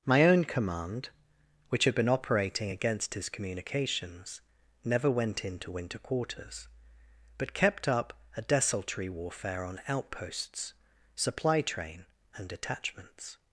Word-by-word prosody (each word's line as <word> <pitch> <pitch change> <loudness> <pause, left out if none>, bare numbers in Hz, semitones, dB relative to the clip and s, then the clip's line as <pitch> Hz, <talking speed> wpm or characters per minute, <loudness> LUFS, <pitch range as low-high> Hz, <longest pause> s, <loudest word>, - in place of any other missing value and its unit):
My 135 +3 +9
own 180 0 +9
command, 105 - -3 0.6
which 125 -1 +3
had 135 - +6
been 120 0 +3
operating 105 -6 +2
against 105 +3 -1
his 100 -3 -4
communications, 90 -2 -4 0.4
never 120 +4 +4
went 115 -4 0
into 90 -2 -7
winter 90 -1 -7
quarters, 125 - -5 0.7
but - - -4
kept - - +4
up - - +1 0.2
a - - -3
desultory 95 -1 +2
warfare 90 +2 -6
on 95 +1 -9
outposts, 135 -2 -4 0.4
supply 160 -1 +3
train, 90 - -5 0.3
and - - -10
detachments. - - -7
105 Hz, 120 wpm, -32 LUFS, 90-130 Hz, 0.7 s, My